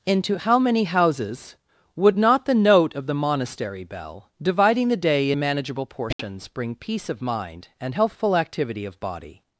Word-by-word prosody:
Into 195 +1 +1
how 230 +6 +3
many 240 -4 +2
houses 160 - -1 0.4
would 200 +3 +4
not 230 +5 +4
the 270 - +2
note 205 -9 +5
of 140 -1 -7
the 150 - -3
monastery 130 -9 -4
bell, 85 - -15
dividing 205 +7 +3
the 240 -1 +1
day 145 -5 +1
manageable 140 -2 -3
portions, 100 -6 -9
bring 120 -2 -7
peace 220 - -7
of 160 - -6
mind 100 -9 -6
and 130 0 -7
healthful 215 - 0
activity 120 -10 -3
of 95 -1 -13
body! - - -10
150 Hz, 165 wpm, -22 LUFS, 125-205 Hz, 0.4 s, note